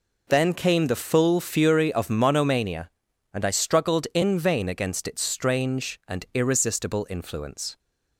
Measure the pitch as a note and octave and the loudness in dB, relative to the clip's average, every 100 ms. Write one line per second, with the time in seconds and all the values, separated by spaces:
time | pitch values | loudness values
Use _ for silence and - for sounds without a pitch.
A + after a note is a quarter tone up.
0 | _ _ _ C#3 E3+ F3 F3+ E3+ D3+ A#2 | _ _ _ 2 2 2 2 2 2 0
1 | - D#3+ E3 F3 - D#3 D#3 D#3 D#3 - | 2 4 4 2 0 2 4 4 2 -2
2 | A2 A2 B2+ D3 C#3+ B2+ G#2 E2 E2 _ | -2 2 2 4 2 0 -2 -6 -10 _
3 | _ _ _ G2+ G2+ - - E3 D#3+ E3 | _ _ _ -4 -2 -2 2 0 2 -2
4 | D3+ E3+ G3 F#3 E3+ D3 F#2 F2+ F#2+ F#2 | -2 0 0 0 0 0 -2 -4 -4 -4
5 | - - - - B2+ B2+ C3 C3 - - | -6 -6 -6 -2 -2 0 -2 -4 -6 -12
6 | - F#2 - B2+ B2 C3 A#2 - F#2 G#2 | -10 -10 -6 -2 0 0 0 -2 -4 -4
7 | G2+ F2+ - D#2 D2 - - - _ _ | -4 -8 -8 -10 -10 -10 -12 -12 _ _
8 | _ | _